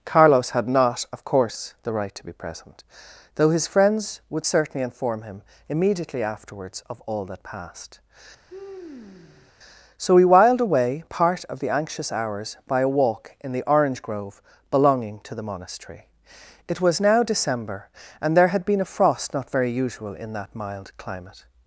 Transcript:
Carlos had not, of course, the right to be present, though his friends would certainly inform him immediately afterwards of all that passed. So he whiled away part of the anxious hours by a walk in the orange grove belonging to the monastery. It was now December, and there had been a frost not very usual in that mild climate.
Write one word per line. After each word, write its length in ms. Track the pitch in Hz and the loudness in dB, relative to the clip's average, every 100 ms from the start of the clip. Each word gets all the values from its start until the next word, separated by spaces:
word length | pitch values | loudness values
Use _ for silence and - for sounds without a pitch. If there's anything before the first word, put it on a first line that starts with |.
Carlos 440 | - 165 156 156 123 | 2 6 8 6 2
had 180 | 127 113 | -4 0
not, 380 | 131 123 120 - | 2 2 0 -12
of 100 | - | -14
course, 520 | - 139 113 - - _ | -2 0 0 -4 -14 _
the 100 | 120 | -6
right 220 | 110 98 | -6 -6
to 100 | - | -10
be 80 | 87 | -16
present, 500 | - 85 82 - - _ - - - _ | -12 -12 -12 -18 -20 _ -20 -20 -20 _
though 160 | - 156 | 0 2
his 160 | 165 - | 2 0
friends 520 | 202 196 214 202 - _ | 2 4 2 -6 -14 _
would 160 | 160 - | -6 0
certainly 360 | 165 151 143 | 0 -2 -4
inform 420 | 127 - 123 110 | -6 -4 -4 -4
him 180 | 110 98 _ _ - | -10 -16 _ _ -6
immediately 560 | 151 190 185 160 131 | 0 0 0 -4 -4
afterwards 600 | 107 107 - 101 95 - _ | -4 -6 -12 -12 -12 -14 _
of 120 | 113 | -14
all 240 | - 107 95 | -6 -6 -6
that 180 | 92 | -12
passed. 580 | - 104 85 - - - _ _ - - _ 381 392 381 339 262 208 185 160 151 _ _ - - _ _ | -12 -12 -12 -16 -20 -20 _ _ -20 -20 _ -18 -16 -16 -16 -16 -18 -20 -20 -20 _ _ -20 -20 _ _
So 200 | - 180 | 4 6
he 80 | |
whiled 360 | 180 185 226 247 | 8 8 8 4
away 440 | 233 143 123 147 165 | 2 2 2 -2 -10
part 360 | - 175 180 | 0 0 0
of 160 | - 135 | -10 -8
the 80 | 127 | -2
anxious 420 | 131 156 - 147 | -2 -4 -8 -6
hours 460 | 110 110 101 107 - - | -6 -4 -6 -10 -16 -4
by 140 | 131 | 0
a 80 | 135 | 0
walk 480 | 139 127 107 - _ | 2 2 0 -12 _
in 140 | 135 | -8
the 100 | 127 | -6
orange 400 | - 151 143 127 | 2 2 2 -2
grove 400 | - 104 101 - _ _ _ | -6 -8 -8 -14 _ _ _
belonging 520 | 139 143 131 110 107 | 4 4 4 -4 -10
to 140 | - | -12
the 120 | 110 107 | -10 -8
monastery. 600 | 95 87 - - 82 _ _ _ - - _ - | -8 -10 -16 -16 -20 _ _ _ -20 -20 _ -10
It 140 | 170 | 0
was 180 | 180 165 | 0 2
now 240 | 202 226 | 4 4
December, 680 | 240 214 - 123 107 98 - - - - | 2 -2 -2 -4 -6 -10 -12 -20 -20 -6
and 160 | 156 160 | 2 4
there 120 | 180 | 4
had 160 | 190 | 2
been 160 | 180 202 | 0 0
a 40 | |
frost 480 | 185 - 185 127 - | -2 2 2 2 -6
not 180 | 143 123 | -8 -2
very 200 | 139 123 | 0 0
usual 440 | 120 127 - 104 | 0 -4 -6 -10
in 180 | 80 110 | -10 -8
that 220 | 110 95 | -8 -10
mild 420 | 117 101 101 95 - | -10 -10 -10 -12 -16
climate. 480 | - 92 90 - _ _ | -10 -10 -12 -20 _ _